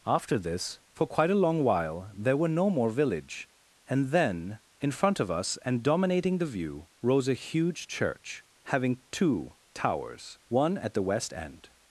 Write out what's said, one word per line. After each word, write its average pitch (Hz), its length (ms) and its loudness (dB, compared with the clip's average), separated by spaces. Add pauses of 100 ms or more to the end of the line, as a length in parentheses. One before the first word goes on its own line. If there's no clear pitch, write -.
After 139 340 2
this, 85 400 -4 (120)
for - 140 0
quite 160 240 2
a 196 60 2
long 165 280 4
while, 90 520 2
there 120 220 2
were 165 100 2
no 170 220 2
more 123 200 2
village, 110 580 -2 (400)
and 131 220 2
then, 110 500 0 (200)
in 143 120 0
front 196 280 2
of 104 100 0
us 87 340 -2
and 123 200 0
dominating 180 540 2
the 170 80 -2
view, 82 420 -6 (140)
rose 131 260 4
a 135 60 2
huge 160 540 -2
church, - 560 -6 (220)
having 127 340 0 (120)
two 104 440 0 (180)
towers, 67 760 -4
one 151 300 2
at - 160 -6
the 104 80 0
west 98 320 -2
end. 76 360 -12 (220)